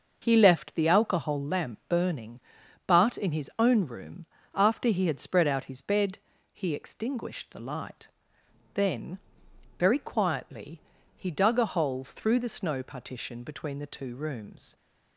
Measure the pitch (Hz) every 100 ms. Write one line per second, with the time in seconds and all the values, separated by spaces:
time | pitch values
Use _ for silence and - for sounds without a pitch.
0 | _ _ - 226 202 170 - - 156 190
1 | 226 170 151 147 143 185 131 107 _ 170
2 | 180 147 110 120 _ - - _ - 175
3 | 226 - 190 151 135 - 233 233 143 107
4 | - - 160 _ _ - 208 226 247 185
5 | 185 135 - 185 151 139 - 131 - 208
6 | 202 185 _ _ _ _ 180 147 - -
7 | 240 262 - - - - 117 156 - -
8 | - _ _ _ _ _ _ - 202 120
9 | 120 185 _ _ - - - - 180 277
10 | - - 185 135 - 123 - 160 _ _
11 | _ _ 185 156 196 240 220 180 147 131
12 | 131 - 214 247 240 - 175 135 127 135
13 | - 127 - 120 123 139 151 143 147 -
14 | 131 123 151 127 104 - - - _ _
15 | _